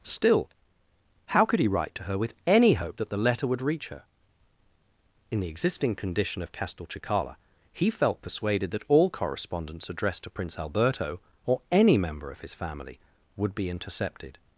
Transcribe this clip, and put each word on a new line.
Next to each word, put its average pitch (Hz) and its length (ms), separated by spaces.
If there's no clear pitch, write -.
Still, 196 460
how 190 180
could 220 140
he 127 80
write 90 280
to - 80
her 98 140
with 110 160
any 214 260
hope 82 260
that - 120
the 104 80
letter 117 300
would 123 140
reach 147 280
her? 69 140
In 110 120
the 87 80
existing 120 460
condition 95 460
of 85 120
Castelcicala, 87 840
he 202 180
felt 120 300
persuaded 98 500
that - 160
all 160 220
correspondence 82 800
addressed 90 340
to - 80
Prince 87 260
Alberto 87 600
or 127 160
any 190 260
member 76 340
of 67 100
his 78 120
family, 73 460
would 101 180
be 95 140
intercepted. - 720